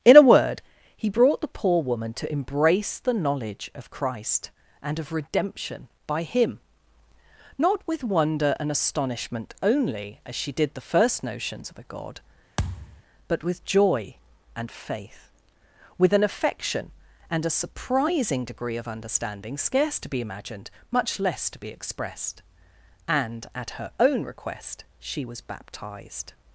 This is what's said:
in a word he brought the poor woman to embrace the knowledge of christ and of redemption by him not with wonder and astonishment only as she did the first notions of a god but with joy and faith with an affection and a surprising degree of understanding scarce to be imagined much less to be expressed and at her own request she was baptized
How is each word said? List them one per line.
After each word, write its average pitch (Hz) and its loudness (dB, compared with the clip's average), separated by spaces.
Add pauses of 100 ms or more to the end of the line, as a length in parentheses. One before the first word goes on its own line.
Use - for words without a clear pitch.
in 254 12
a 302 12
word 139 6 (340)
he 214 -2
brought 247 4
the 294 -4
poor 175 2
woman 113 -2
to - -6
embrace 147 0
the 247 -2
knowledge 139 -2
of - -14
christ - -4 (320)
and 151 -4
of 151 -8
redemption - -4 (180)
by 156 -2
him 160 0 (960)
not 359 2
with 320 -4
wonder 156 2
and 147 -2
astonishment 127 -4
only 135 0
as 127 -12
she - -6
did 151 0
the 131 -12
first 220 2
notions 113 -8
of - -16
a - -16
god 104 -12 (1040)
but - -2
with 175 -4
joy 180 2 (380)
and 117 -6
faith - -12 (720)
with 180 6
an 202 6
affection - -2 (400)
and 160 0
a 160 2
surprising 262 0
degree 120 -6
of 117 -6
understanding 110 -6
scarce 285 -2
to - -12
be 127 -2
imagined 104 -10 (200)
much 240 -2
less - -2
to - -18
be 110 -10
expressed - -10 (640)
and 117 -2
at 123 -8
her - -10
own 247 4
request - -10 (160)
she - -8
was 120 -10
baptized - -12 (220)